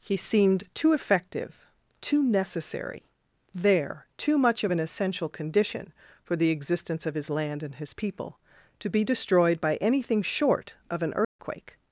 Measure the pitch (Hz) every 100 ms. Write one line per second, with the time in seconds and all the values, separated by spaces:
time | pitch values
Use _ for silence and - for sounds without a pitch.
0 | - 196 - 220 196 190 - - 311 311
1 | - 185 - 139 - - _ _ _ _
2 | - 294 269 202 190 170 - - - -
3 | _ _ _ _ _ 180 196 185 143 151
4 | - - - 302 247 226 196 170 160 -
5 | 190 185 156 - 156 180 214 - - _
6 | - - _ 170 165 156 143 175 - 160
7 | 160 147 147 147 151 147 151 139 151 -
8 | 208 - - - _ - _ _ 202 214
9 | 214 254 - 180 170 165 156 156 220 269
10 | 240 220 190 - 285 175 - - _ 170
11 | 160 - 220 _ - - - _ _